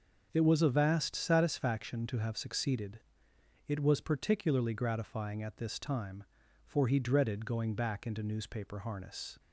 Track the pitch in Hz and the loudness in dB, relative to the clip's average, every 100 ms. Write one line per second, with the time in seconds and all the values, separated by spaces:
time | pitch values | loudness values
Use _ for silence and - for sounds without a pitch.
0 | _ _ _ 160 160 156 156 127 147 160 | _ _ _ 2 4 6 4 4 4 2
1 | - - - 165 165 - 127 113 - 117 | 0 -6 2 4 4 0 -2 -2 -4 -6
2 | 113 117 110 110 117 - - 120 101 110 | -2 -2 -2 -4 -8 -4 -2 -2 -4 -10
3 | _ _ _ _ _ _ - 147 143 143 | _ _ _ _ _ _ -4 0 4 2
4 | - 147 - 214 165 131 117 107 120 113 | 2 -2 2 2 4 2 2 0 0 -2
5 | 107 110 104 107 107 - - - - 131 | -4 -4 -4 -4 -6 -6 -8 -6 -4 -2
6 | 98 98 - _ _ _ _ 147 123 139 | -4 -10 -14 _ _ _ _ 0 2 2
7 | 120 143 120 104 110 117 113 104 117 104 | 4 2 2 -2 -2 -2 0 0 -2 -2
8 | 117 110 107 110 - 113 101 101 113 101 | -4 -4 -2 -4 -6 -8 -8 -8 -6 -8
9 | 92 - - - _ | -10 -12 -12 -14 _